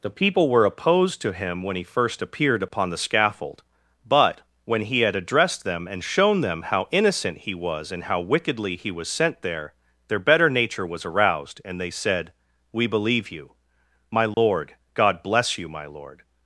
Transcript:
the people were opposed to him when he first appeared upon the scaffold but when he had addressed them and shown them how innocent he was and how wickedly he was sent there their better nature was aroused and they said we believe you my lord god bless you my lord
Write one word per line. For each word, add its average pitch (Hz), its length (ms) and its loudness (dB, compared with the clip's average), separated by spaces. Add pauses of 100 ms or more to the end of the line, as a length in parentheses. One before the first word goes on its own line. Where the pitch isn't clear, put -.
the 104 80 -6
people 185 400 2
were 117 160 6
opposed 180 560 2
to 104 120 -2
him 90 280 -4
when 95 140 -4
he 90 80 -4
first 117 380 -2
appeared 123 420 0
upon 95 260 -4
the 85 80 -6
scaffold 104 640 0 (400)
but 117 380 2 (240)
when 113 200 -2
he 120 160 -2
had 104 140 2
addressed 135 480 0
them 85 240 -6
and 92 160 -10
shown 202 380 2
them 85 220 -4
how 95 260 -2
innocent 180 500 0
he 98 140 -10
was 82 380 -6
and 87 140 -8
how 95 140 0
wickedly 107 560 -2
he 101 140 -10
was 85 200 -8
sent - 340 -2
there 80 300 -6 (340)
their 107 120 -2
better 156 300 6
nature 117 380 -2
was 82 180 -8
aroused 87 580 0
and 92 160 -10
they 90 120 -4
said 90 420 -4 (380)
we 117 160 0
believe 110 420 0
you 73 240 -16 (560)
my 113 160 2
lord 104 500 0 (200)
god 98 260 2
bless 113 380 0
you 85 100 -10
my 78 160 -12
lord 73 380 -18 (220)